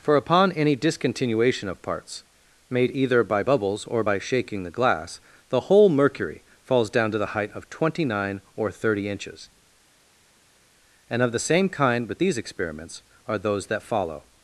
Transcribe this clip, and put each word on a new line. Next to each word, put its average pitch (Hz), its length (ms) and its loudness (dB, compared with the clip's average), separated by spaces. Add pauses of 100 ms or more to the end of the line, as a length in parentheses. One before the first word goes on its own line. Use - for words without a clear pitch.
For 151 140 2
upon 175 380 4
any 151 220 2
discontinuation 120 920 0
of 87 140 -10
Parts, - 400 -8 (480)
made 123 200 2
either 123 320 2
by 101 200 0
Bubbles 104 460 0
or 113 180 -2
by 101 160 0
shaking 110 460 -4
the 87 60 -8
Glass, 95 520 -2 (260)
the 127 140 0
whole 208 260 6
Mercury 135 560 0 (180)
falls 117 280 0
down 110 220 0
to 110 60 -2
the 101 160 -4
height 104 200 -2
of - 160 -14
twenty 160 440 -2
nine 98 280 -4 (160)
or 107 120 -2
thirty 101 380 -2
Inches. - 420 -10 (1600)
And 117 120 0
of 123 100 2
the 117 80 -2
same 180 300 2
kind 120 400 0
with 101 100 -8
these 170 200 0
Experiments 82 680 -8 (240)
are 110 100 -2
those 101 300 -2
that 104 160 -4
follow. 85 400 -2 (200)